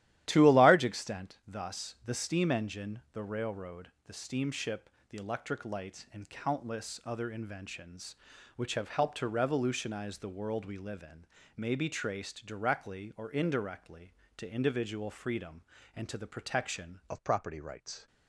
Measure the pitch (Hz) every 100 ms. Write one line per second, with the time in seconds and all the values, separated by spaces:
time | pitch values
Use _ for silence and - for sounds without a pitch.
0 | _ _ - 160 151 131 131 180 120 -
1 | - 98 90 - - 101 90 - - -
2 | - 120 - 170 175 120 107 101 101 110
3 | - 110 101 107 113 98 90 87 90 _
4 | - - - 131 139 139 - 107 - _
5 | _ 104 101 120 - 139 113 101 95 -
6 | - 101 101 - 139 143 117 113 - -
7 | 117 117 117 113 110 98 95 - 87 90
8 | - - - - - - 120 - 104 -
9 | 147 - 120 113 131 147 123 120 117 104
10 | 104 98 101 92 107 110 98 98 98 101
11 | 78 80 85 - - - 113 131 156 -
12 | 113 98 101 - 107 104 113 139 - 95
13 | 104 110 110 143 170 135 101 90 - 82
14 | 90 _ _ - 101 113 135 123 113 107
15 | 107 - 123 117 87 80 _ - - -
16 | 110 107 107 - - 127 - - 85 92
17 | _ - - 107 - 80 73 64 - -
18 | - _